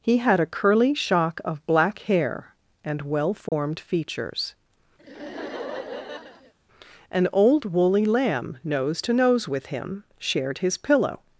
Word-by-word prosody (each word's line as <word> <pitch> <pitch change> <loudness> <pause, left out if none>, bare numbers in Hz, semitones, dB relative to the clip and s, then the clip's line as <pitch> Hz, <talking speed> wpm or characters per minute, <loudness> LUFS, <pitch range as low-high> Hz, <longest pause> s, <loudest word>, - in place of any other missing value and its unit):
He 235 +1 +4
had 235 -7 +4
a 160 - +2
curly 230 +8 +3
shock 170 - +1
of 155 -1 -6
black 160 +5 +3
hair 180 -7 -2 0.3
and 150 -1 -5
well 150 +6 -1
formed 155 -3 -4
features. 165 -4 -4 2.6
An 180 0 +2
old 235 +9 +5
woolly 185 +2 +3
lamb 215 - 0
nose 150 +1 -2
to 235 - -1
nose 245 -3 +3
with 135 -1 -5
him 195 +3 -8 0.2
shared 135 0 -2
his 185 -1 0
pillow. 290 -1 +1
180 Hz, 125 wpm, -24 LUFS, 155-220 Hz, 2.6 s, old